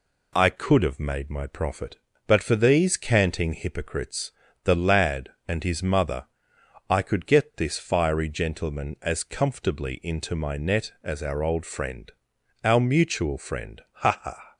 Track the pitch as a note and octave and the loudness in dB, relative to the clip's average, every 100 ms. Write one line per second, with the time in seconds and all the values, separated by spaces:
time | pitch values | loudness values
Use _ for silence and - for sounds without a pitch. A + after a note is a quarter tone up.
0 | _ _ _ F#2 F#2 - - C#3 D#2 C2+ | _ _ _ 4 4 2 2 4 4 -2
1 | D2 C#2 C#2+ C#2+ C#2 - D2+ - - - | -6 -4 -6 -8 -8 -6 -6 -6 -12 -14
2 | _ _ - G#2+ - A2 A#2+ D3 F#3 - | _ _ 2 2 4 4 6 6 2 -2
3 | - A2+ F#2 - D#2+ D2+ - E2 - D2 | 2 4 4 2 -2 -2 -6 -6 -6 -6
4 | - - - _ _ _ - F2 F#2 G2 | -6 -10 -12 _ _ _ 0 2 4 4
5 | E2 C#2 C2 _ - E2 F2+ D#2+ F#2 F#2+ | 2 -2 -10 _ -6 -4 -2 -2 0 2
6 | D#2+ B1+ - _ _ _ _ - _ F#2+ | 2 -4 -10 _ _ _ _ -20 _ 0
7 | - G2 - C#3+ - - D#2+ - - F2+ | 2 -4 4 4 4 -4 -4 -4 -2 0
8 | D#2+ D#2 D#2+ D2+ E2 D#2+ D#2+ D2 C#2+ - | 2 0 -2 -2 -4 -4 -6 -6 -8 -6
9 | E2+ E2 - - C#3 - - D2 C2+ C2 | -4 -4 -6 -2 -2 0 -4 -4 -6 -6
10 | E2+ E2 - E2 D2 D2 D#2+ G#2+ - _ | -6 -6 -4 -4 -4 -4 0 -2 -2 _
11 | - D2+ D2 C#2+ D#2+ E2 E2 - C2+ B1 | -8 -6 -4 -2 -2 -2 -4 -8 -6 -8
12 | G#1+ _ _ _ _ _ A2+ A#2+ B2 D3 | -16 _ _ _ _ _ 2 4 4 2
13 | E3 - D#2 C#2 - B1 G#1+ A1 _ _ | 2 0 -2 -4 -6 -8 -8 -16 _ _
14 | - - - - - | -2 -2 -8 -12 -20